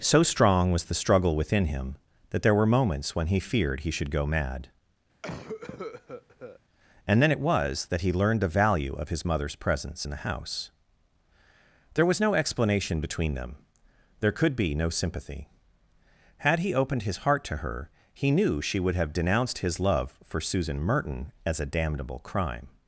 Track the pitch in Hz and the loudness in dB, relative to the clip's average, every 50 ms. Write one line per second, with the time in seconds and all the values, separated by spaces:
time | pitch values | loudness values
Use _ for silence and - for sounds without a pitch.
0 | - - - 151 170 - - - 123 104 95 90 90 90 87 85 - - 85 - | 2 6 6 6 6 4 4 4 6 6 6 6 4 4 2 0 0 -2 -6 -4
1 | - - 104 92 90 87 78 76 76 - 110 104 92 76 71 67 65 67 71 - | 2 4 4 6 6 4 2 2 0 0 0 0 0 0 -2 -4 -6 -8 -10 -14
2 | _ _ _ _ _ _ - 95 - 113 104 104 110 110 117 131 135 104 73 69 | _ _ _ _ _ _ -6 2 4 4 6 6 6 4 4 4 2 2 -2 -2
3 | 71 - - 87 82 82 98 95 - - - 117 85 69 67 67 - 80 76 - | -6 -4 -4 -2 0 0 0 0 0 0 0 0 0 0 -2 -2 -4 -4 -4 -2
4 | 80 71 73 76 73 73 80 80 71 64 65 67 - - _ _ _ _ _ _ | -4 -2 0 0 0 0 0 0 0 -2 -6 -8 -12 -14 _ _ _ _ _ _
5 | _ _ _ _ - - - - - - 220 220 - - 175 - 185 147 - 117 | _ _ _ _ -12 -12 -12 -12 -12 -12 -12 -12 -12 -14 -12 -10 -12 -12 -12 -14
6 | _ - 135 113 _ _ _ _ 131 113 92 - _ _ _ _ _ _ _ - | _ -16 -16 -16 _ _ _ _ -18 -18 -18 -20 _ _ _ _ _ _ _ -12
7 | _ - 208 117 143 160 139 - 135 160 165 107 71 69 69 - - _ 90 82 | _ 2 4 6 6 4 2 0 0 0 2 2 0 0 -4 -6 -6 _ -4 0
8 | 87 92 85 90 101 107 113 110 98 87 78 98 101 110 101 78 69 67 - 73 | 0 0 2 2 2 2 4 2 0 2 2 4 4 4 4 2 0 -4 -4 -6
9 | 78 - 87 78 - 85 80 73 71 73 - _ - 90 80 73 - - 76 - | -6 -6 -6 -4 -2 -2 0 0 -2 -4 -8 _ -2 -2 -2 -2 -4 -10 -10 -10
10 | - 71 71 - - - - - 76 - - - - - _ _ _ _ _ _ | -8 -8 -10 -8 -6 -6 -6 -6 -8 -10 -10 -12 -12 -14 _ _ _ _ _ _
11 | _ _ _ _ _ _ _ _ _ _ _ _ _ _ _ _ _ _ - - | _ _ _ _ _ _ _ _ _ _ _ _ _ _ _ _ _ _ 0 2
12 | 165 175 180 - 214 214 196 165 151 - - - 117 104 104 101 - - 92 78 | 2 2 2 2 2 2 2 0 -2 -2 0 0 2 2 2 2 0 -2 -2 -2
13 | 73 73 - - 82 78 71 64 62 62 71 - _ _ _ _ _ _ _ _ | -2 -4 -4 -2 -2 -2 -2 -4 -6 -10 -12 -18 _ _ _ _ _ _ _ _
14 | _ _ _ _ 107 107 - - 156 165 135 117 104 78 71 73 82 85 - - | _ _ _ _ 0 0 2 2 0 0 2 2 0 0 0 0 0 -2 -2 -2
15 | - 85 - 73 - - 71 67 69 _ _ _ _ _ _ _ _ _ _ _ | -4 -4 -4 -6 -10 -10 -12 -12 -14 _ _ _ _ _ _ _ _ _ _ _
16 | _ _ _ _ _ _ _ _ - 143 165 170 175 208 113 131 135 135 135 123 | _ _ _ _ _ _ _ _ 0 0 0 2 0 0 2 0 0 0 -2 -2
17 | 98 147 - - - 143 143 139 - - - 71 76 65 58 62 - - _ _ | -2 -4 -4 -2 0 0 0 0 0 -6 -6 -6 -4 -6 -6 -8 -10 -12 _ _
18 | _ _ _ - - 139 139 175 214 160 85 73 - - - 98 90 92 87 90 | _ _ _ -2 0 2 4 4 4 2 0 0 -2 -2 -2 0 0 2 2 2
19 | 82 76 76 90 82 87 98 117 127 123 - - - 90 80 - 92 98 87 67 | 0 0 0 0 2 2 2 2 0 -2 -4 -4 -2 -2 -2 0 0 2 2 2
20 | 64 62 - _ - _ - 82 - - - 95 82 80 71 71 76 92 131 147 | 0 -4 -8 _ -16 _ -6 -6 -4 -2 -2 -2 -2 -2 -2 -2 -2 0 0 -2
21 | - 76 69 62 67 - - _ - 82 80 - 73 71 - 82 80 78 76 69 | -2 -4 -8 -8 -8 -12 -14 _ -4 -4 -2 -2 -4 -2 -2 0 0 0 -2 -4
22 | 67 64 64 62 - - - 104 90 71 58 58 - - - _ _ | -6 -8 -10 -12 -12 -6 -4 -2 -2 -2 -6 -10 -12 -18 -20 _ _